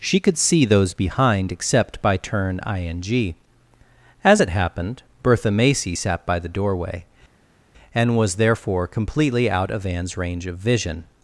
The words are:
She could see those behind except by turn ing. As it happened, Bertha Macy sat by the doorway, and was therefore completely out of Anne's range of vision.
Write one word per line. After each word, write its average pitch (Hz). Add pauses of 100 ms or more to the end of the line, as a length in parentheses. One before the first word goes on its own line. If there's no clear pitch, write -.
She -
could 185
see 160
those 98
behind 98
except -
by 98
turn 95
ing. 90 (880)
As 208
it 135
happened, 90 (200)
Bertha 117
Macy 107
sat 87
by 90
the 85
doorway, 90 (880)
and 117
was 107
therefore 107
completely 120
out 95
of 101
Anne's 90
range 87
of 90
vision. 92 (180)